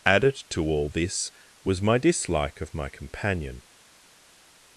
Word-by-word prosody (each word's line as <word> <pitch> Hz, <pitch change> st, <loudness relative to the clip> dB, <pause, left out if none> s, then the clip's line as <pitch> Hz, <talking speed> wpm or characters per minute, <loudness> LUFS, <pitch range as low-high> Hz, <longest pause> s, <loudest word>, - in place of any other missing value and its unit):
Added 115 Hz, +9 st, +7 dB
to 85 Hz, -, -1 dB
all 75 Hz, -1 st, 0 dB
this 80 Hz, +5 st, -1 dB, 0.3 s
was 95 Hz, -1 st, +1 dB
my 110 Hz, +4 st, +5 dB
dislike 130 Hz, -, +2 dB
of -, -, -9 dB
my -, -, -5 dB
companion. 75 Hz, -11 st, -5 dB
90 Hz, 125 wpm, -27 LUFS, 75-105 Hz, 0.3 s, Added